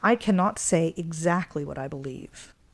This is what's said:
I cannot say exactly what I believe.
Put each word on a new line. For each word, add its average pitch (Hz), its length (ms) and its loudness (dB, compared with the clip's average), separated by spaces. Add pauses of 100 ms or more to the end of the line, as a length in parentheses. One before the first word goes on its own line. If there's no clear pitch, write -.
I 220 120 6
cannot 196 420 2
say 165 380 2
exactly 165 680 -2
what 143 180 -8
I 135 80 -8
believe. 135 720 -12 (180)